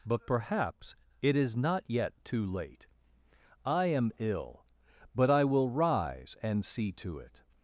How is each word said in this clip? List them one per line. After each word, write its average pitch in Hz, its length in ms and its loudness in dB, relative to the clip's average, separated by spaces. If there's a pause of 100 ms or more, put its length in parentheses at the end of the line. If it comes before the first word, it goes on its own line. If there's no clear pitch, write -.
But 113 200 -2
perhaps 120 680 -2 (260)
it 139 140 4
is 135 200 2
not 160 320 0
yet 117 260 0 (100)
too 113 220 -2
late. 90 420 -6 (760)
I 170 200 0
am 131 320 2
ill, 85 480 -4 (480)
but 127 160 4
I 143 140 6
will 135 260 4
rise 117 720 -2
and 107 240 0
see 107 260 -4
to 85 260 -8
it. - 240 -16 (220)